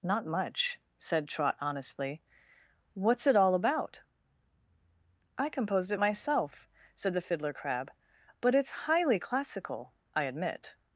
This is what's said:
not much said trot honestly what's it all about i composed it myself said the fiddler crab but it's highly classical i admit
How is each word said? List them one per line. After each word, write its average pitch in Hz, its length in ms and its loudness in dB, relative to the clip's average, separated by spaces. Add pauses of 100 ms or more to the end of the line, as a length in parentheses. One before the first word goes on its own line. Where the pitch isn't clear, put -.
not 196 220 -2
much 160 540 -4 (180)
said 156 300 -2
trot - 340 -2
honestly 143 600 -4 (760)
what's 214 320 2
it 262 80 6
all 190 180 8
about 226 480 0 (1400)
i 285 120 -2
composed 196 420 0
it 202 80 -2
myself 208 720 0 (260)
said 190 180 0
the 180 80 0
fiddler 151 320 -2
crab 135 380 -4 (500)
but 247 140 4
it's 277 160 2
highly 311 480 2
classical 185 760 -6 (220)
i 151 100 0
admit 143 500 -6 (220)